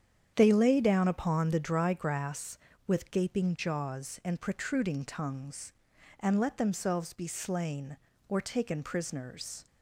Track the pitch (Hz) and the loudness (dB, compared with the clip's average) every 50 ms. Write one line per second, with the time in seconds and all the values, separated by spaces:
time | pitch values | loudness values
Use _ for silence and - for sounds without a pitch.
0 | _ _ _ _ _ _ _ - 220 214 208 208 233 247 269 277 226 214 196 190 | _ _ _ _ _ _ _ 6 8 8 8 8 6 6 6 6 6 4 4 6
1 | 185 185 175 - - 175 156 160 160 160 160 165 151 165 165 165 170 180 185 170 | 4 2 0 0 0 0 2 2 2 2 0 0 0 0 0 2 2 0 0 -2
2 | - 156 147 143 139 143 143 - - - - _ _ - - _ _ - 190 170 | -2 -2 -2 -2 -4 -6 -8 -8 -12 -12 -14 _ _ -20 -20 _ _ 0 0 0
3 | - - - 190 180 185 - 202 185 180 170 - - 180 156 147 143 139 131 135 | 0 -2 -2 -2 -2 0 0 0 0 0 0 -2 -2 -2 -2 -2 -4 -6 -6 -10
4 | 139 - - - - 185 175 - - 202 190 - - - 285 269 233 180 147 139 | -10 -12 -14 -8 -6 -6 -6 -4 -4 -6 -6 -4 -4 -2 -2 0 0 0 -2 -4
5 | 139 - - - 156 139 135 135 135 139 - - - - _ _ _ _ _ _ | -6 -8 -6 -6 -6 -6 -6 -8 -10 -12 -12 -14 -16 -16 _ _ _ _ _ _
6 | - - - - - 196 202 202 220 185 - - 240 208 180 - - 196 180 175 | -20 -20 -14 -2 0 2 2 4 2 0 0 0 0 0 0 0 0 0 0 0
7 | 170 - - - 175 160 - - - - 180 175 170 160 147 143 139 135 151 _ | -2 -6 -8 -8 -8 -8 -6 -8 -4 -2 -2 -2 -2 -2 -4 -6 -8 -10 -14 _
8 | _ _ _ _ _ - 202 196 - - - 240 233 - 170 151 147 - - 175 | _ _ _ _ _ -2 -2 -2 -2 0 -2 -2 -2 0 -4 -4 -4 -2 -4 -4
9 | 165 - - 139 127 123 - - - - - - - _ _ _ | -4 -2 -6 -8 -8 -10 -12 -12 -12 -12 -12 -14 -16 _ _ _